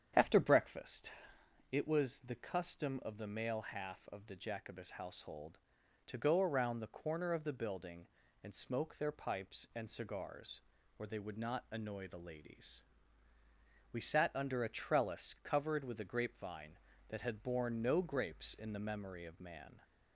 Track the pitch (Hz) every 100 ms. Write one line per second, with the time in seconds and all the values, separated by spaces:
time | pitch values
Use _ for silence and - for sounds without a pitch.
0 | _ - - 202 - 135 - - - -
1 | - - - - - _ _ 139 151 156
2 | 131 - 123 123 - 175 170 - 143 135
3 | - 107 104 107 113 110 - 107 95 92
4 | - 104 110 95 113 98 - 92 90 -
5 | 92 - - 76 78 - _ _ _ _
6 | - 120 147 175 185 139 120 117 110 -
7 | 151 165 175 165 151 123 110 95 87 85
8 | 87 _ _ _ 104 - - 127 160 -
9 | 151 - - 98 98 - - 120 110 -
10 | 110 101 82 78 - - _ _ _ -
11 | 104 107 104 104 113 127 - 110 107 101
12 | 95 90 85 78 73 - - - - -
13 | _ - - - - - - - - 120
14 | - 151 165 135 139 127 113 - - 147
15 | 104 85 - - - 147 147 151 131 110
16 | 92 120 120 - 95 82 78 - - -
17 | - 110 123 107 131 123 120 117 117 160
18 | 175 135 92 78 - - 110 104 104 104
19 | 98 90 85 90 90 80 - - - _
20 | _